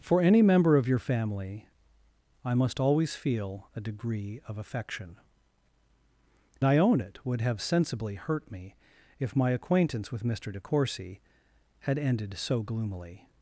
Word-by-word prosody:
For 175 Hz, -, +3 dB
any 190 Hz, +6 st, +8 dB
member 180 Hz, -6 st, +7 dB
of 135 Hz, -4 st, +4 dB
your 130 Hz, -1 st, +3 dB
family 105 Hz, -4 st, -4 dB, 0.8 s
I 125 Hz, -1 st, -1 dB
must 125 Hz, 0 st, +1 dB
always 145 Hz, +4 st, +2 dB
feel 100 Hz, -7 st, -4 dB
a 115 Hz, -, -7 dB
degree 105 Hz, +1 st, -7 dB
of 110 Hz, -, -9 dB
affection, 110 Hz, -5 st, -9 dB, 1.5 s
I 135 Hz, +1 st, +6 dB
own 205 Hz, +9 st, +5 dB
it -, -, -13 dB
would 125 Hz, -2 st, -2 dB
have 115 Hz, -4 st, -1 dB
sensibly 125 Hz, -, -1 dB
hurt 155 Hz, +8 st, -5 dB
me 95 Hz, -2 st, -15 dB, 0.4 s
if 135 Hz, +1 st, -5 dB
my 130 Hz, -2 st, +3 dB
acquaintance 135 Hz, -, 0 dB
with 115 Hz, -4 st, -8 dB
Mister 115 Hz, -3 st, -4 dB
De 100 Hz, -, -11 dB
Courcy 100 Hz, -10 st, -2 dB, 0.6 s
had 140 Hz, +1 st, -1 dB
ended 115 Hz, -8 st, -2 dB
so 125 Hz, -5 st, -1 dB
gloomily. 100 Hz, -5 st, -8 dB
120 Hz, 150 wpm, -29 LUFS, 105-140 Hz, 1.5 s, any